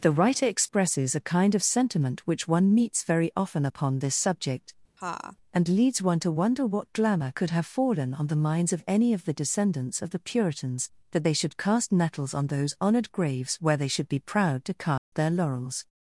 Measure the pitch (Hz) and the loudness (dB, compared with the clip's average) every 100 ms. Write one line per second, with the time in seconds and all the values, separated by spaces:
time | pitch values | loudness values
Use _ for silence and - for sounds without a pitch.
0 | 170 151 208 269 254 - - 202 185 - | 4 4 4 4 0 0 0 2 2 0
1 | 131 151 - 175 196 196 - 247 254 170 | 0 -2 0 4 4 4 2 2 2 2
2 | 131 151 - 160 - 165 196 220 240 - | 0 -2 -2 -2 2 4 6 4 2 -2
3 | - 165 165 - 190 165 139 - 139 135 | 0 2 2 -2 -2 0 -2 0 -2 0
4 | 139 - 196 175 143 127 - - - _ | -2 0 -2 -2 -4 -6 -8 -20 -20 _
5 | 180 - - - _ 180 170 190 254 - | -10 -8 -12 -18 _ 0 2 2 2 0
6 | 185 170 170 160 208 254 247 208 - - | 0 0 0 0 0 0 -2 -2 -4 -2
7 | 220 185 131 - 175 165 165 - 262 185 | 0 0 -2 -4 -2 -2 -2 -2 0 0
8 | 127 139 147 151 151 160 175 170 - 202 | -2 -4 -2 0 2 0 0 -2 0 2
9 | 240 208 170 143 143 - 202 147 127 - | 2 0 -2 -4 -2 0 0 -2 -6 -6
10 | 170 180 - 240 190 143 131 127 - - | -6 -8 -4 0 0 -2 -6 -6 -8 -12
11 | _ 170 156 151 156 - 196 233 - 185 | _ -2 0 0 -2 -2 0 0 2 2
12 | 165 - 139 147 139 139 143 - 190 233 | 2 -2 -4 -4 -2 -2 -2 -2 0 2
13 | 220 - 160 131 127 - 156 147 139 - | 0 -4 -2 -2 -6 -2 0 0 0 -4
14 | 143 139 - 208 185 131 - - - 135 | -2 -4 -2 0 0 0 -4 -6 -2 -2
15 | _ - 156 175 160 127 127 - - _ | _ -2 0 0 -2 -2 -6 -10 -12 _